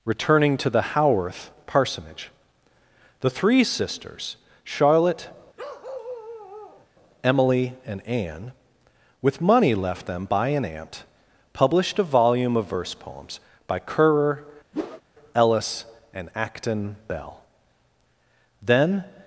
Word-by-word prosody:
Returning 145 +5 +3
to - - -1
the 115 -2 +2
Haworth 130 -12 +1 0.2
parsonage, - - -2 0.9
the 130 - +1
three 220 - +4
sisters, - - -5 0.3
Charlotte, 160 +4 +3 1.9
Emily, 130 -1 +2
and 100 -3 -9
Anne, 115 0 -6 0.7
with 135 +4 0
money 210 - +5
left 90 -2 -5
them 90 0 -7
by 100 +6 0
an 145 -2 -1
aunt, 80 -3 -11 0.5
published 170 +9 +2
a - - +4
volume 120 -4 +3
of 110 -3 -1
verse 90 -1 -5
"Poems 70 0 -15 0.3
by - - -2
Currer, 145 -2 +2 0.9
Ellis, 115 -1 +2 0.3
and 95 -3 -10
Acton 110 -1 -5
Bell." - - -10 1.2
Then 155 +11 +3
125 Hz, 100 wpm, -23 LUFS, 105-150 Hz, 1.9 s, money